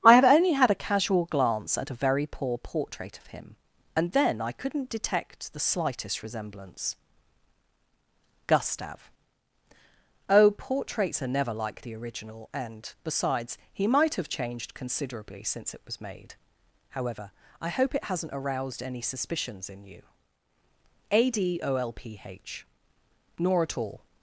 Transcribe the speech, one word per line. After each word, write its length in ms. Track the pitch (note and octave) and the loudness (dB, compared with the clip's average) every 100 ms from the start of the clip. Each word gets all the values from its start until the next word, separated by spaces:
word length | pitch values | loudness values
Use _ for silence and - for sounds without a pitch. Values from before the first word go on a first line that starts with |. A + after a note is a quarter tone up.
I 100 | A3+ | 12
have 100 | A#3+ | 10
only 280 | B3+ D4+ F4+ | 10 8 6
had 180 | C4+ B3+ | 4 4
a 40 | |
casual 500 | G3+ - G3+ - F#3 | 2 0 0 2 2
glance 520 | E3+ D3 B2 A2 G2 - | 2 2 2 2 -2 -4
at 140 | - | -4
a 40 | |
very 300 | B2 C3+ C#3 | 0 2 2
poor 320 | D3 - C3 A#2+ | 0 -4 -4 -4
portrait 640 | - D#3+ - - F#2+ - | -2 -4 -4 -6 -10 -12
of 120 | - | -14
him, 240 | F2 E2+ - _ _ _ | -14 -14 -20 _ _ _
and 180 | - E3+ | -2 2
then 280 | C4+ C4+ A2 | 4 2 2
I 100 | A2+ | -4
couldn't 380 | - C4+ D4 C4 | -4 -4 -4 -4
detect 640 | A3 - F3+ - - - | -6 -2 -4 -4 -16 -14
the 60 | - | -6
slightest 640 | - F3+ D#3 - G2+ - | -2 0 -2 -4 -8 -8
resemblance. 720 | A2 A#2 G#2+ G2 F#2+ - - - _ _ _ _ _ _ _ _ _ _ _ _ _ _ - | -6 -8 -8 -12 -14 -8 -8 -8 _ _ _ _ _ _ _ _ _ _ _ _ _ _ 2
GUSTAV. 500 | D3+ - - D#2+ - - _ _ _ _ _ _ - _ _ _ _ - | 2 2 -6 -8 -12 -18 _ _ _ _ _ _ -20 _ _ _ _ 6
Oh, 240 | G3+ G#3 | 8 8
portraits 720 | G#3 - C4+ - - F#3 - | 6 -4 -4 -2 -2 -2 -2
are 60 | B2+ | -2
never 260 | C3+ B2 | 0 0
like 280 | A2 A2 - | -2 -6 -6
the 120 | B2 | -12
original, 560 | A2 A#2+ A2+ A2 A2+ A2 | -10 -10 -10 -12 -14 -10
and, 400 | C#3 A#2 A2 - - | -8 -8 -10 -16 -10
besides, 560 | - - E3 B2+ A#2+ - _ | -6 -2 0 -2 -4 -12 _
he 140 | - | -2
might 300 | G#3 C4+ D#4 | 2 4 2
have 140 | - D3+ | 0 -6
changed 440 | - B2 A#2+ - | -4 -4 -6 -10
considerably 680 | - B2+ - C3 A#2 G#2 G2 | -10 -6 -4 -4 -6 -10 -8
since 300 | - A#2+ G#2+ | -6 -6 -8
it 80 | - | -10
was 160 | - - | -12 -10
made. 320 | G#2 F#2+ G2 - _ _ _ _ _ | -10 -12 -16 -20 _ _ _ _ _
However, 420 | C3+ B2 A2+ G2+ _ - - | -4 -4 -6 -12 _ -20 -8
I 80 | E3 | -6
hope 240 | G#3+ C4 | 0 0
it 120 | - | 0
hasn't 280 | - F3+ D#3+ | -2 -4 -4
aroused 480 | C#3 C#3 C3 C3+ - | -4 -4 -2 -4 -6
any 200 | C3 B2+ | -8 -6
suspicions 680 | - B2+ - D#3+ - G2+ F#2 | -6 -6 -4 -4 -4 -8 -12
in 140 | G2 | -12
you? 180 | G2+ - - _ _ _ _ _ _ _ _ _ _ | -16 -18 -20 _ _ _ _ _ _ _ _ _ _
ADOLPH. 1500 | G#3+ B3+ A3 F3+ F3 C#3 C3 A#2+ A2+ A#2 G2+ G2+ F#2+ - - - _ _ _ _ _ _ - | 2 4 2 0 0 0 0 -2 -6 -12 -12 -14 -14 -14 -14 -16 _ _ _ _ _ _ -2
Nor 260 | F3+ F#3 | 2 4
at 140 | E3 - | 2 -2
all. 260 | G#2+ - _ _ | -4 -8 _ _